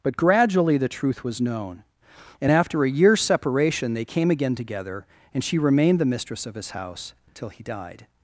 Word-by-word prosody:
But 135 -3 -3
gradually 185 -4 +4
the 130 -2 -2
truth 130 -3 -4
was 120 -2 -6
known, 110 -7 -5 0.6
and 140 +1 +1
after 160 -2 +3
a 130 - +1
year's 195 +10 +5
separation 140 -3 0
they 115 0 -5
came 170 +7 0
again 140 -5 -1
together 100 -5 -10 0.3
and 130 -1 -3
she 170 - -1
remained 150 +4 +3
the 155 - +1
mistress 120 -2 -4
of 115 - -13
his 105 -4 -10
house 90 -9 -11 0.2
till - - -12
he - - -21
died. - - -12
135 Hz, 190 wpm, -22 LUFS, 115-160 Hz, 0.6 s, year's